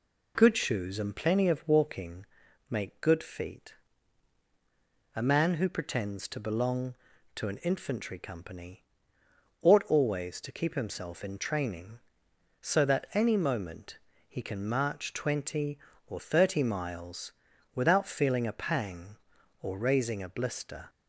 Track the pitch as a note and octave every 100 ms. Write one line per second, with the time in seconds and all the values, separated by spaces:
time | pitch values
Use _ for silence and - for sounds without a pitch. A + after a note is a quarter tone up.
0 | _ _ _ - A3+ A3+ - G#2 F2+ G2+
1 | G#2 G2+ E3 G3 F#3 D3+ - D3+ D3+ -
2 | E2+ F2 - _ _ _ _ A2 G2 _
3 | D#3+ D#3+ - - E2+ - - - _ _
4 | _ _ _ _ _ _ _ _ _ _
5 | _ A2+ B2 C#3+ E3+ D#3+ F3+ F3 - B2
6 | G#2 G2 - - G#2+ A2 B2 B2+ B2+ B2
7 | _ _ _ - G#2 G2+ F3 F#3 - A#2+
8 | - F2+ - E2+ - F2+ F2 F#2 _ _
9 | _ _ _ _ _ _ E3 G3+ - D#3
10 | B2 F#2 F2+ - - - E3 - G#2+ -
11 | F2 F2 G2 G2 - D3+ C3 E2+ F#2 A2
12 | _ _ _ _ _ _ - E3 C#3 C3+
13 | - G3+ A#3 G#3+ D#3 A#2 F2+ E2 - -
14 | _ _ _ B2+ - G2 G#2 A#2+ C#3+ D3+
15 | - - D3+ D3 C#3 D3+ D3 C#3+ - -
16 | _ F#2 - D#3 F#3 D#3 B2 G2 F2 F2
17 | F2 E2+ - _ _ _ _ - C3 F#3+
18 | - - C#3 B2 A#2 - - D#3 G2+ F2
19 | F#2 G#2 _ _ _ _ G2+ F#2+ A#2+ C#3
20 | A2+ G#2 F#2 B2 B2 - - D#2 - _